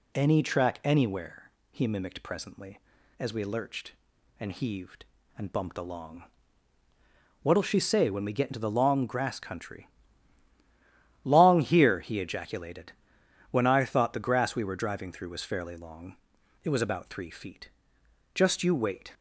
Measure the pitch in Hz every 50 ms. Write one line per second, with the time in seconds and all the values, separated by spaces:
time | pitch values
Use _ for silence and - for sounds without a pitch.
0 | _ _ _ 135 139 147 156 156 135 - - 143 127 120 - - - 143 147 151
1 | 127 104 95 95 82 78 - - - - _ _ _ _ _ - 135 113 107 98
2 | 92 90 - - - - 92 82 - - 87 - 98 98 101 - _ _ _ _
3 | _ _ _ _ 139 113 110 113 101 101 107 117 101 - - - - - _ _
4 | _ _ _ _ _ _ _ _ 113 101 98 - 139 117 104 95 92 - - _
5 | - _ _ _ _ _ _ - 107 92 - 101 95 87 - - 87 90 87 85
6 | 80 80 80 87 - _ _ _ _ _ _ _ _ _ _ _ _ _ _ _
7 | _ _ _ _ _ _ _ _ _ 135 175 202 185 - - 190 - - - 214
8 | 170 110 95 101 101 104 107 120 139 - - 113 110 107 104 120 131 143 139 139
9 | 123 110 - 123 135 131 - - - - - 82 - - - - - _ _ _
10 | _ _ _ _ _ _ _ _ _ _ _ _ _ _ _ _ _ _ _ _
11 | _ _ _ _ _ 131 143 156 180 185 180 170 131 - 165 175 147 117 98 85
12 | - - 113 101 92 - - 92 85 - - 95 87 85 87 87 82 - - _
13 | _ _ _ _ _ _ _ _ - _ - 127 120 127 131 139 131 - - 135
14 | 120 117 - 120 101 123 123 127 120 - - 123 107 95 95 92 113 104 101 95
15 | 95 90 82 - 92 87 87 85 - - 107 92 85 85 87 85 85 82 80 80
16 | 87 95 - _ _ _ _ _ _ _ _ _ _ 170 143 120 113 101 101 87
17 | - _ - - 92 80 - - - 98 - _ - - _ _ _ _ _ _
18 | _ _ _ _ _ _ _ - 185 180 - - - 180 175 135 110 101 92 -
19 | - - - _